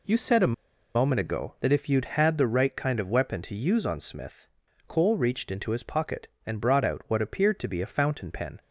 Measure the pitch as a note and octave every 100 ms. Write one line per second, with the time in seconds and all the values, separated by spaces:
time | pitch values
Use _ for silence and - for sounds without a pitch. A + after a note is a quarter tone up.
0 | - A3+ - A#3 E3+ A2+ _ _ _ A#2
1 | C3+ B2 D#2+ D#2 C#2 _ C3+ C#3+ - C3+
2 | B2 - D#3 D#3 B2 A#2+ C3+ - C3 A#2
3 | F#2+ A#2+ C3 F#2+ - G2+ C#3 A3+ C3 D#2
4 | - C#2+ C2 - _ _ _ _ _ -
5 | F#3 G#3+ B2 B2+ - G2 - A#2 - D3+
6 | D#3 - - _ - A2 A2+ C#3 A2+ D#2
7 | - A2 G#2+ - G#2+ - G2+ F2+ F2+ -
8 | D3 D3 F2 - D#2 - _